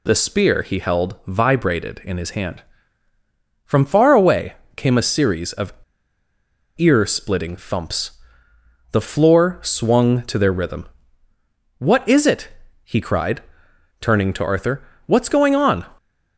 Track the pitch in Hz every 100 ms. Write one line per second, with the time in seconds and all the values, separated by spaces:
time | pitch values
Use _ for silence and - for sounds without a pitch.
0 | - - - 202 190 95 - 92 95 87
1 | 92 - - 95 120 131 98 85 55 -
2 | - 87 87 110 90 - _ _ _ _
3 | _ _ _ _ _ _ _ 143 139 196
4 | 262 254 180 101 - - _ - 139 123
5 | 110 - 135 82 87 - 101 - - _
6 | _ _ _ _ _ _ _ - 170 123
7 | 98 - - 92 82 87 - 95 82 -
8 | - _ - _ _ _ _ _ _ 110
9 | - - 160 165 180 180 - - 113 120
10 | 120 123 117 110 98 92 87 78 - _
11 | _ _ _ _ _ _ _ _ 131 254
12 | 233 277 294 - - - - _ _ 113
13 | - 90 82 123 - _ _ _ _ _
14 | - 107 95 90 95 98 123 135 - _
15 | - 220 240 294 285 277 285 95 - _
16 | _ _ _